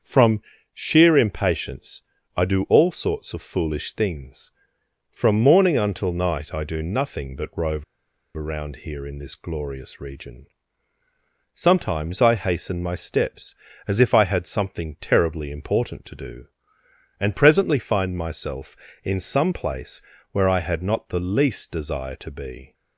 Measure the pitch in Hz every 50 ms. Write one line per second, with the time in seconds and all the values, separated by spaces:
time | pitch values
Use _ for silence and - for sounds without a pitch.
0 | _ - - 139 120 113 110 107 _ _ _ _ _ _ _ - - - - 156
1 | 165 170 160 143 120 101 - - 101 95 85 - - - 67 64 - - - -
2 | _ _ _ _ _ _ _ - 92 92 95 95 95 _ 101 127 165 180 - -
3 | - 95 80 - - - - 82 - - - 92 82 78 78 73 - - - -
4 | 110 98 82 71 67 64 - - - - _ _ _ _ _ _ _ _ _ _
5 | _ _ _ - - 113 104 107 117 135 160 190 190 180 156 117 104 104 90 -
6 | 104 92 87 87 90 90 80 71 71 - - 78 78 73 80 80 78 85 101 127
7 | 143 - - 80 69 67 67 73 78 - _ - 82 80 78 76 73 _ _ _
8 | _ _ _ _ _ _ _ 80 76 76 78 76 76 76 73 - - 80 73 71
9 | 69 71 71 71 71 69 - _ - 90 82 76 73 71 67 67 62 - - -
10 | 73 69 67 65 - - 60 62 69 _ _ _ _ _ _ _ _ _ _ _
11 | _ _ _ _ _ _ _ _ _ _ _ - - 170 185 180 - - 85 78
12 | 78 80 90 - 123 117 117 98 - 98 90 85 - - 90 87 87 87 87 -
13 | - - - 139 104 - _ - - - - _ - - - - - - 101 107
14 | 123 - - 113 101 82 101 90 85 - - 110 98 92 _ - 82 78 73 _
15 | - - 123 104 85 82 78 80 76 71 73 71 - - 101 113 120 - - -
16 | - - - 69 71 62 58 62 - _ _ _ _ _ _ _ _ _ _ _
17 | _ _ _ _ 101 107 - - 143 151 156 190 190 - 151 123 - - 113 98
18 | 95 92 90 87 85 82 76 - - 76 67 67 67 - - _ - - - _
19 | _ 95 98 95 - - - 135 156 185 175 - - 80 67 65 - - - -
20 | _ - - - _ _ _ 101 95 95 92 90 82 90 87 78 87 95 110 -
21 | _ _ - 87 87 90 98 123 147 131 - - - - - 82 76 78 76 67
22 | 65 67 65 _ - - 69 71 69 65 62 64 67 _ _ _ _ _ _